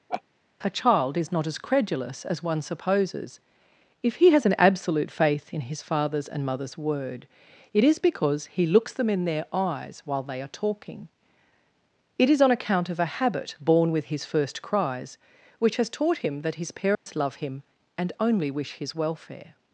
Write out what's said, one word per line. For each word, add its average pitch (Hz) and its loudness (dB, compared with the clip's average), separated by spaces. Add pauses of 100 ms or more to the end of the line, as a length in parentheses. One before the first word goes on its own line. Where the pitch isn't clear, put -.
(640)
A 196 0
child 160 2
is 160 -2
not 160 0
as 151 -6
credulous 147 -2
as 170 -6
one 160 -2
supposes: 185 -2 (640)
if 233 0
he 359 8
has 294 6
an 190 6
absolute 165 4
faith 147 0
in 160 -4
his 131 -8
father's 147 -4
and 143 -6
mother's 131 -6
word, 139 -6 (480)
it 208 4
is 311 4
because 151 0
he 175 -2
looks 208 2
them 226 -2
in 185 0
their 160 -2
eyes 147 -4
while 139 -2
they 131 -8
are 139 -12
talking; 208 -6 (1120)
it 254 6
is 285 4
on 262 6
account 185 0
of 170 -4
a 165 -2
habit 233 -4
born 165 4
with 156 -2
his 139 -6
first - -2
cries, 139 -4 (400)
which 226 2
has 233 0
taught 320 -2
him 143 -4
that 160 -6
his 170 -8
parents - -4
love 139 -2
him 135 -8 (340)
and 180 -4
only 214 2
wish 139 -6
his - -8
welfare. 156 -6 (200)